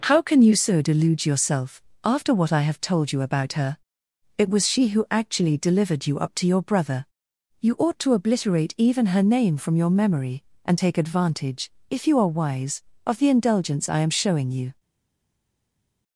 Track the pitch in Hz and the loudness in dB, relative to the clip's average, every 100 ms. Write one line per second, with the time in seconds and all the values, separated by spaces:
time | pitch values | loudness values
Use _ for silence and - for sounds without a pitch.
0 | - 302 - 294 226 208 - 170 143 156 | 4 2 4 6 6 4 2 0 2 2
1 | 165 160 151 139 - 139 131 - - - | 2 2 0 -2 -2 -2 -4 -12 -20 -6
2 | 214 277 - 214 160 156 151 151 - 175 | -4 -2 0 0 2 2 0 -4 -2 -2
3 | 147 139 135 143 135 151 135 151 _ _ | 0 -4 -2 -2 -4 -4 -6 -6 _ _
4 | _ _ _ - 202 202 - - 247 208 | _ _ _ -2 0 0 0 0 0 0
5 | 208 214 220 - 170 147 175 185 202 147 | 0 -4 -4 -2 0 0 0 0 0 -2
6 | 147 139 160 - 180 185 180 202 151 135 | -2 -4 -4 -2 0 0 0 -2 -2 -6
7 | - _ _ _ _ _ 226 240 330 - | -8 _ _ _ _ _ -2 0 -2 0
8 | 269 226 214 247 214 170 156 - 233 254 | 0 0 0 -2 0 0 -2 0 0 2
9 | 208 185 196 247 220 143 - 165 170 190 | 0 2 2 2 0 0 0 0 2 2
10 | 214 156 131 131 _ - - 170 180 170 | 0 0 -4 -8 _ -12 -2 0 0 -2
11 | 160 180 175 151 139 127 - - _ 262 | -2 -2 -2 -2 -6 -8 -12 -16 _ -4
12 | - 285 190 156 151 131 135 - - - | 0 2 2 0 -4 -4 -6 -10 -14 -8
13 | - 226 285 254 233 208 165 143 - 156 | -6 0 2 2 2 0 0 -4 -2 -2
14 | 160 - 214 160 127 131 127 - _ _ | 0 -2 0 0 -2 -4 -8 -12 _ _
15 | _ _ _ _ _ _ _ _ _ _ | _ _ _ _ _ _ _ _ _ _
16 | _ | _